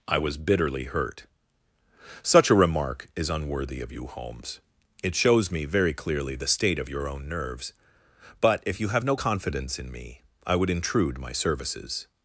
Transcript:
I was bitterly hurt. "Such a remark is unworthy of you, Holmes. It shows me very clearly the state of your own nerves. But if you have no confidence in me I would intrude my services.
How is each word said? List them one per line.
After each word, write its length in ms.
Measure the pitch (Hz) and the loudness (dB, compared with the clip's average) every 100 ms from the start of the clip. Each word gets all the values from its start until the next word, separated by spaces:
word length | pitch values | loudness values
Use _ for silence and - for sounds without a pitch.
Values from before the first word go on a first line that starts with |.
| - | 0
I 100 | 76 | 0
was 200 | 78 73 | 0 -2
bitterly 480 | 78 95 76 67 | 2 4 2 -2
hurt. 400 | 64 80 62 - - _ _ _ _ _ _ _ - - | -4 -4 -4 -8 -20 _ _ _ _ _ _ _ -20 -10
"Such 260 | - 175 - | 6 6 8
a 60 | |
remark 520 | 104 87 78 69 64 - | 8 8 4 -2 -6 -10
is 140 | - 80 | -4 -2
unworthy 520 | 80 73 71 67 64 | -2 -2 -4 -4 -6
of 100 | 58 | -8
you, 160 | 60 62 | -10 -10
Holmes. 520 | - 60 58 - - _ _ _ - | -10 -10 -10 -14 -14 _ _ _ -6
It 120 | 95 | -4
shows 360 | - 127 117 95 | 2 6 6 4
me 140 | 82 | -4
very 280 | 73 98 90 | 0 2 2
clearly 420 | 71 - 73 67 | 0 -4 -4 -4
the 120 | 65 69 | -4 -2
state 320 | - 104 - | 0 0 0
of 100 | 65 | -4
your 180 | 69 71 | -6 -6
own 200 | 69 71 | -6 -6
nerves. 460 | 85 64 60 - _ _ _ _ _ - - | -6 -6 -8 -12 _ _ _ _ _ -20 2
But 220 | 113 104 | 2 4
if 140 | - 90 | -2 -2
you 100 | 104 | -2
have 160 | 117 | 0
no 120 | 127 | 0
confidence 680 | 139 120 101 - 69 65 - | -2 0 -2 -2 -4 -6 -8
in 120 | 62 | -10
me 320 | 60 60 58 _ _ - | -12 -14 -18 _ _ -2
I 80 | |
would 160 | 90 92 | 0 2
intrude 480 | 87 - 120 78 64 | 0 0 2 0 -2
my 140 | 62 | -8
services. 720 | 64 82 71 - - - - - _ | -2 -2 -2 -4 -10 -10 -12 -12 _